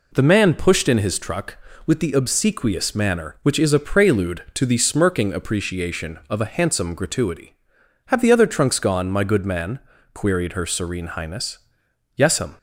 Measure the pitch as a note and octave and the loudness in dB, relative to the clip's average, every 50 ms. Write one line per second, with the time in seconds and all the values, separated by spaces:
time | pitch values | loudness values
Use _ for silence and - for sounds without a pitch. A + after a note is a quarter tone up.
0 | _ _ - - C3 D3 F#3 A3 G#3+ F3+ C#3+ - - F#3 F#3+ - - C#3 B2 G#2+ | _ _ 0 2 6 6 6 6 6 4 2 4 4 4 4 4 2 2 2 2
1 | G2+ F#2+ - - - - E2+ F#2+ - - - - - - - - - - D#3 D3 | 2 -2 -4 -4 -6 -6 -8 -8 -8 -10 -16 -18 -20 -20 -20 -10 -2 -2 0 0
2 | F3 D#3 - C#3 C3 A#2+ - - - G#3+ G#3 - - A2+ F#2 E2 - - - G#2 | 0 0 0 0 0 0 -2 0 0 -2 -2 0 -2 -2 -2 -2 -4 -4 -2 -2
3 | G#2 G2+ F#2 E2+ D#2 D2+ - _ _ D3 C#3+ - D#3+ D3+ D3 C#3+ C#3+ - - G3+ | 0 0 -2 -4 -6 -12 -14 _ _ 0 2 2 2 2 2 0 0 2 2 4
4 | G#3 G3 C#3 G2 F2 E2+ F2+ E2+ - - _ - C3+ B2 B2 A#2 - - - D3 | 4 6 4 2 0 -2 -6 -8 -12 -12 _ -2 0 0 2 0 0 0 2 2
5 | E3+ F3+ F3+ - G#2+ G2 E2 F2+ - - A2+ G2+ - - F#2 F#2 F2 F2 E2+ - | 2 2 2 0 -2 -2 -4 -6 -6 -4 -4 -4 -4 -4 -6 -6 -6 -6 -6 -8
6 | F#2 D#2+ D#2+ - - _ G#2 G#2+ A2+ - - - F3 D#3+ - - F#2 F2 E2+ - | -10 -10 -12 -14 -8 _ -6 -4 -4 -6 -2 -2 -2 0 0 -2 -4 -6 -6 -6
7 | G2 - - - B2 F2+ - - - - _ _ _ _ _ _ _ _ _ _ | -8 -6 -2 -4 -2 -4 -4 -8 -14 -20 _ _ _ _ _ _ _ _ _ _
8 | _ _ - A#3+ B3 A3+ A#3+ A#3 A3+ - - - C#3+ B2+ - - - G#2 F#2 F2+ | _ _ 0 2 4 4 6 6 4 2 2 0 0 0 0 0 0 0 0 0
9 | F#2 F#2 F#2+ G2+ G#2 G2 G#2+ G2+ F#2 G2 F2+ F2 E2+ F#2 A#2+ C3+ _ _ _ _ | -2 -2 -2 -2 0 0 0 0 0 -2 -4 -4 -6 -6 -10 -10 _ _ _ _
10 | _ _ _ - - G2+ F#2+ F2 F2 E2+ - F#2 F2 - - - F#2 E2+ F2 F2 | _ _ _ -4 -2 -2 -2 -2 -4 -4 -6 -8 -6 -6 -6 -6 -6 -6 -6 -8
11 | E2+ E2 - E2 E2 D#2+ F2 A#2+ - - - _ _ _ _ _ _ _ _ _ | -8 -10 -10 -10 -10 -10 -10 -10 -10 -10 -12 _ _ _ _ _ _ _ _ _
12 | _ _ _ - C3 D3+ - - F2+ C#2+ - _ | _ _ _ 0 2 2 2 -2 -4 -8 -10 _